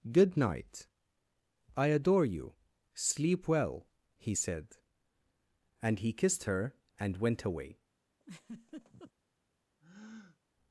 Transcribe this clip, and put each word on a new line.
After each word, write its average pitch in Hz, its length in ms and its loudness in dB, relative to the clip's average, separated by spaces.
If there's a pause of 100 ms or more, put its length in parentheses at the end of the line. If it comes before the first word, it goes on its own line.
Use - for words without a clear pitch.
(100)
"Good 180 240 6
night. 101 520 -2 (880)
I 135 100 2
adore 151 380 4
you. 80 300 -4 (400)
Sleep 180 520 0
well," 104 400 0 (300)
he - 160 -4
said, 85 460 -4 (1040)
and 110 180 0
he 113 140 -2
kissed - 320 -2
her 101 340 -2 (220)
and 98 180 -4
went 117 280 -2
away. 80 340 -6 (3000)